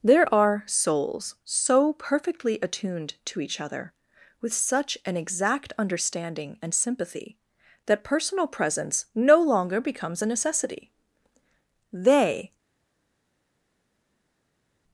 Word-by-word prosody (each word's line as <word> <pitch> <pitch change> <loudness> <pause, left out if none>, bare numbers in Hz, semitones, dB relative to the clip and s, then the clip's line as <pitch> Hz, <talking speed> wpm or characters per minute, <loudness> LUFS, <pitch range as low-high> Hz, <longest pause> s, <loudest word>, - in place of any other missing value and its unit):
There 280 +8 +7
are 210 0 +4
souls 155 -8 0
so 275 +3 +4
perfectly 290 -5 -2
attuned 180 -5 -5
to - - -6
each - - -5
other, - - -9 0.5
with 235 -1 -4
such 275 +3 +1
an 190 -1 -4
exact 190 - -2
understanding 170 -6 -3
and 165 +1 -8
sympathy, 215 0 -2 0.5
that 210 -1 +1
personal 320 +4 -1
presence 150 - -1
no 270 +8 +7
longer 205 - +1
becomes 215 - -5
a - - 0
necessity. 260 +4 -2 1.0
They 255 +9 +3
220 Hz, 100 wpm, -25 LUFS, 180-280 Hz, 1.0 s, There